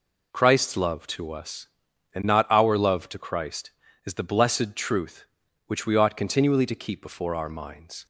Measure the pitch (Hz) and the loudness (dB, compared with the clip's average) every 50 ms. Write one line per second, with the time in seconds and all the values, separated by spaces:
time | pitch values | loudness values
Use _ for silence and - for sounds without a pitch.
0 | _ _ _ _ _ _ - - 123 127 135 131 - - - 101 90 85 82 76 | _ _ _ _ _ _ -2 4 6 6 6 4 2 -2 -2 -2 -2 -2 -2 -6
1 | - - - - 85 78 80 78 78 - - - - _ _ _ _ _ _ _ | -10 -14 -12 -10 -10 -10 -10 -12 -12 -12 -14 -16 -16 _ _ _ _ _ _ _
2 | _ _ _ 95 98 104 104 107 110 - 110 107 113 113 107 101 101 98 92 87 | _ _ _ -4 0 2 4 2 4 4 4 4 4 4 4 2 2 2 2 0
3 | - - - 98 - - - 87 80 73 - - - - _ _ _ _ _ _ | -4 -10 -16 -14 -10 -6 -6 -6 -6 -6 -10 -12 -14 -14 _ _ _ _ _ _
4 | _ 98 - - 95 85 104 104 120 123 - - 120 104 101 - - - 117 95 | _ -10 -8 -8 -6 -2 4 4 4 4 2 -2 -4 -4 -4 -10 -4 -2 -2 -2
5 | 82 - - - - _ _ _ _ _ _ _ _ _ 107 - - 110 107 107 | -2 -6 -12 -20 -20 _ _ _ _ _ _ _ _ _ -8 -6 -2 0 4 4
6 | 107 107 - - 104 95 - 139 139 143 139 135 127 113 110 - - - 98 - | 4 4 2 -2 -6 -2 0 2 2 4 4 2 2 0 -2 -8 -6 -8 -8 -8
7 | - - - - 90 85 85 82 78 78 80 80 73 73 73 76 80 82 - - | -10 -20 -10 -6 -6 -4 -4 -4 -6 -6 -8 -10 -12 -12 -14 -18 -20 _ -20 -18
8 | - | -18